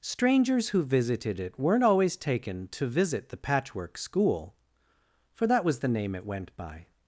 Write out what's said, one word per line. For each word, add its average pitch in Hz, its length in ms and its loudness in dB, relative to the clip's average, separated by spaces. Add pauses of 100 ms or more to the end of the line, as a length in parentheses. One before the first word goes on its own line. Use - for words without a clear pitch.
Strangers 254 640 2
who 185 140 2
visited 120 560 0
it 92 220 -8
weren't 202 240 2
always 190 320 4
taken 98 520 -4
to - 180 -4
visit 135 420 -2
the - 80 -12
Patchwork 127 640 -4
School, 131 560 -2 (800)
for 226 120 0
that 226 160 2
was 156 180 0
the 135 80 0
name 104 260 0
it 92 120 -8
went 98 300 -8
by. 82 320 -12 (200)